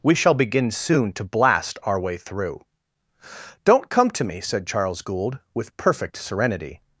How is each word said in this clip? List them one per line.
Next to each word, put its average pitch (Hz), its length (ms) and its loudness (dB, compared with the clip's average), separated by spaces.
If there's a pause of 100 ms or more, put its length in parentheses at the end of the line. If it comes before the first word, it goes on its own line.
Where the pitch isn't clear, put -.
We 160 120 4
shall 165 180 4
begin 123 380 2
soon 120 420 0
to - 100 -8
blast 110 600 2
our 98 160 0
way 90 180 -4
through." 95 440 -8 (1000)
"Don't 254 260 4
come 247 220 4
to - 120 -4
me," 90 180 -6
said 98 240 -4
Charles 95 360 -2
Gould, 101 380 -4 (140)
with - 240 -6
perfect - 400 0
serenity. 95 640 -4 (200)